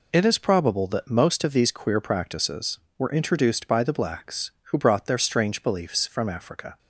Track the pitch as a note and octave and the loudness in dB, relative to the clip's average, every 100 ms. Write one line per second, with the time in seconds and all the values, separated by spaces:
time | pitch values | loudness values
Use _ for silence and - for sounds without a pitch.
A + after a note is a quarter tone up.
0 | _ E3+ G#3+ A3+ - F#3+ C#3+ G2+ F#2+ G2+ | _ 2 4 2 2 4 4 0 -2 -4
1 | - A2+ D#3+ - D#3 C3+ A#2+ - - G#2+ | 0 2 4 2 0 2 2 0 -2 -2
2 | - G2 E2+ D#2+ - D#2 - - _ _ | 0 -4 -2 -6 -6 -6 -8 -10 _ _
3 | C3 D3+ D#3 E3+ A#2+ A2 - A#2 A#2+ D3 | -2 -2 0 2 2 0 0 0 0 -2
4 | F2+ D#2+ - - - _ - D3 B2 G2+ | -4 -6 -12 -12 -12 _ -6 2 4 2
5 | - B2 - A#2+ G#2+ - B2 F#2 E2+ - | 0 -2 0 0 -2 -2 -4 -4 -6 -6
6 | - - A2 F2 - - - - | -4 -4 -4 -6 -12 -14 -16 -18